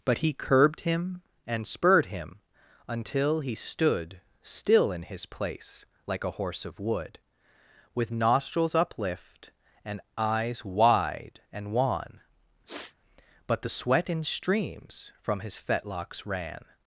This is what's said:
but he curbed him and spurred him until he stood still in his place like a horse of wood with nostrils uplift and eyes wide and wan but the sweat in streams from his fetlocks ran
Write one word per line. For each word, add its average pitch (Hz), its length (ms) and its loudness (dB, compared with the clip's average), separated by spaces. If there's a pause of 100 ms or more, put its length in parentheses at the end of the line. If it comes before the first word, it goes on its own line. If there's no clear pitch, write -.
but 123 160 4
he 156 140 2
curbed 143 480 4
him 180 400 -2 (240)
and 117 220 -4
spurred 175 400 4
him 90 340 -10 (460)
until 139 540 0
he 131 140 -2
stood 98 680 0 (200)
still 202 500 2
in 87 120 -4
his - 240 -8
place - 580 -8 (220)
like 95 160 -4
a 92 80 0
horse 90 360 -4
of 85 140 -10
wood 98 400 -4 (760)
with 117 160 0
nostrils 127 640 2
uplift - 760 -2 (340)
and 104 160 -6 (160)
eyes 113 480 -2
wide 98 760 2 (100)
and 104 220 -8
wan 117 480 -2 (1300)
but 113 160 0
the 117 60 -2
sweat 131 400 2
in 160 160 -2
streams - 960 -4
from 104 200 -2
his 107 160 -4
fetlocks - 680 -4
ran 90 400 -4 (240)